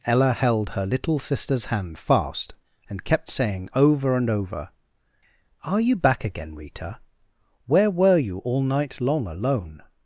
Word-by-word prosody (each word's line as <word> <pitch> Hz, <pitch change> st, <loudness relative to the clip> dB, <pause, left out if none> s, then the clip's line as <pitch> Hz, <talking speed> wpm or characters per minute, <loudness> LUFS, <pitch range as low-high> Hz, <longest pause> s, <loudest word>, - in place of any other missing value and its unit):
Ella 125 Hz, +2 st, +3 dB
held 115 Hz, -4 st, 0 dB
her 95 Hz, -, -4 dB
little 130 Hz, +8 st, -1 dB
sister's 135 Hz, -4 st, +1 dB
hand 90 Hz, -8 st, -5 dB
fast -, -, -1 dB, 0.4 s
and 95 Hz, -2 st, -9 dB
kept 160 Hz, -, 0 dB
saying 100 Hz, -7 st, +2 dB
over 135 Hz, -2 st, +3 dB
and 125 Hz, -2 st, -1 dB
over: 100 Hz, -4 st, -4 dB, 0.9 s
"Are 200 Hz, +3 st, -1 dB
you 245 Hz, +3 st, +2 dB
back 135 Hz, -, +2 dB
again, 80 Hz, -7 st, -8 dB
Rita? 75 Hz, -1 st, -11 dB, 0.7 s
Where 210 Hz, +2 st, +4 dB
were 185 Hz, 0 st, +5 dB
you 100 Hz, -, -3 dB
all 125 Hz, +5 st, -2 dB
night 135 Hz, +1 st, -2 dB
long 135 Hz, -1 st, -1 dB
alone?" 90 Hz, -, -4 dB
125 Hz, 150 wpm, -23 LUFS, 100-140 Hz, 0.9 s, were